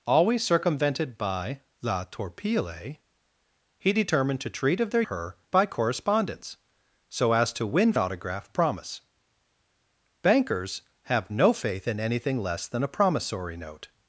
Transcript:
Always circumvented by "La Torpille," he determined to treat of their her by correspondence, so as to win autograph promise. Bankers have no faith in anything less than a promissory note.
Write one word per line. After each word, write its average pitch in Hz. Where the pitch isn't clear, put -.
Always 185
circumvented 147
by 98
"La 95
Torpille," 104
he 196
determined 139
to -
treat 143
of 226
their 233
her 87
by 196
correspondence, 180
so 117
as 113
to 117
win 196
autograph 92
promise. 139
Bankers 170
have 113
no 147
faith 95
in 107
anything 117
less 101
than 123
a 139
promissory 110
note. 78